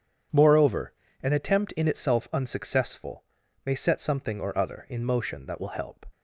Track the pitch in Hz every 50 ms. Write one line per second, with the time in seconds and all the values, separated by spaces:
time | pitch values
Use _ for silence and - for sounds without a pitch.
0 | _ _ _ _ _ _ - 143 151 151 151 156 151 131 101 78 65 - _ _
1 | _ _ _ _ - 135 147 143 - - 196 202 208 - - 160 160 156 - -
2 | - 143 123 117 - - - 135 131 - - 104 - - - 139 120 - - -
3 | - 69 - - _ _ _ _ _ _ _ _ _ 135 135 - - 175 156 -
4 | - - 143 139 _ - 104 104 82 101 - 95 95 82 55 - - _ 120 117
5 | 120 123 127 123 - - - 73 67 - 87 - 92 101 - - - 55 - _
6 | - - _ _